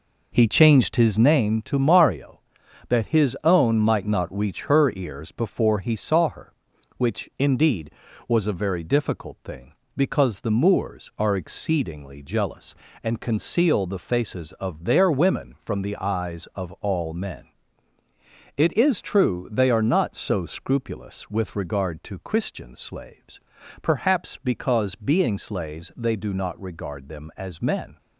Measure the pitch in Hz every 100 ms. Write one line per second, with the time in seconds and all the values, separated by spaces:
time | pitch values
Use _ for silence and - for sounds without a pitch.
0 | _ _ _ - 113 - 156 143 107 -
1 | 113 98 127 156 107 110 - 139 135 180
2 | 139 76 58 - _ _ _ - - 120
3 | 107 156 139 120 160 180 120 113 107 110
4 | 101 104 87 98 104 - - 151 143 -
5 | 85 69 78 - 113 - 110 107 98 110
6 | - 160 160 - - _ _ _ _ _
7 | 123 - - - 143 127 160 98 76 _
8 | - - - 117 101 90 101 90 82 143
9 | - 135 78 69 - 69 65 _ _ -
10 | 135 - 131 101 117 110 170 165 76 -
11 | - - 107 98 - - - 160 104 76
12 | 69 71 71 110 101 - - - - -
13 | 117 117 - 110 - - 175 117 92 95
14 | - 123 117 90 82 - 95 80 85 143
15 | 190 131 185 113 65 - - 101 98 101
16 | 98 92 90 85 - - 90 - 104 90
17 | 82 85 95 67 - _ _ _ _ _
18 | _ _ _ - - - 160 - 285 -
19 | - 202 143 90 92 110 131 117 110 180
20 | 143 - - 107 85 - - 135 - 73
21 | 62 - - 107 107 104 90 104 92 80
22 | - 95 - 226 - - 62 120 - -
23 | - - _ - _ _ - - - 139
24 | 190 185 - - 127 120 - 117 104 -
25 | 104 175 147 98 - 98 80 78 90 -
26 | 117 113 104 95 92 - 95 82 76 71
27 | 67 76 76 - 95 82 120 185 82 76
28 | _